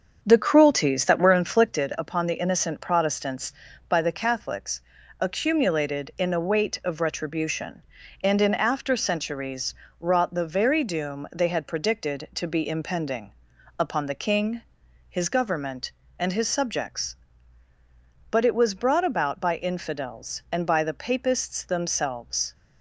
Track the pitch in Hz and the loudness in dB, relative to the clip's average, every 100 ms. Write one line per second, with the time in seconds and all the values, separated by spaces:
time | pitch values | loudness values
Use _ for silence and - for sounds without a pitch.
0 | _ _ 208 226 - 302 302 - 143 135 | _ _ 6 6 8 8 8 6 0 0
1 | - 170 180 180 175 - 226 - 139 - | 2 6 6 6 4 2 2 2 -4 -6
2 | - 175 170 165 175 180 170 156 - 175 | -4 -2 -2 -2 -2 -2 -2 -6 0 2
3 | 160 - 139 131 - - - - - 170 | 2 -2 -6 -6 -10 -12 -20 -20 0 2
4 | 165 165 233 233 - 104 - - _ - | 2 -2 -2 -2 -4 -8 -8 -12 _ -20
5 | - - 185 - 311 320 214 160 147 143 | -20 -6 -4 -2 0 2 2 2 0 -4
6 | 143 - 180 175 175 214 214 - 180 156 | -6 -4 -2 0 2 0 0 -4 -6 -2
7 | 165 - 151 160 156 - - - - - | -2 -2 -6 -4 -4 -6 -8 -14 -20 -20
8 | - - 196 202 202 208 220 262 - 247 | -20 -4 0 4 2 2 0 0 -2 -2
9 | - 165 - 139 135 131 - - - _ | 0 -4 -4 -6 -6 -6 -8 -10 -20 _
10 | 170 180 175 175 165 175 233 311 233 165 | 0 2 2 -2 -2 2 2 2 0 -2
11 | 147 139 143 165 175 175 - 160 202 220 | -4 -8 -10 0 0 0 -4 -2 -2 -2
12 | 147 143 - - 170 165 156 160 151 180 | -4 -4 -8 -8 -2 -2 -2 -4 -2 -4
13 | 147 123 101 - - _ - - - 156 | -2 -6 -8 -20 -20 _ -20 -4 -2 -2
14 | 143 139 - 208 214 233 - _ - - | -4 -4 0 0 0 -4 -10 _ -20 -20
15 | - 180 175 254 220 160 139 131 - _ | -8 -4 0 0 0 -2 -4 -8 -12 _
16 | - - 185 190 226 - 262 151 110 - | -20 -4 -2 0 -2 -2 -2 -4 -6 -8
17 | - - _ _ - - _ _ _ - | -10 -10 _ _ -20 -20 _ _ _ -20
18 | _ _ - - 247 226 233 196 247 311 | _ _ 0 2 4 4 2 2 2 2
19 | 359 190 147 - 175 165 147 135 - 143 | 2 0 -2 0 -2 0 -2 -4 -6 -6
20 | 131 117 - - - 175 175 160 156 147 | -6 -10 -12 -12 -6 -4 2 2 2 -4
21 | - 254 254 254 - - - 175 170 - | -4 -2 0 -2 -4 -10 -4 -4 -2 -2
22 | 143 123 113 - - _ _ _ | -2 -4 -6 -6 -6 _ _ _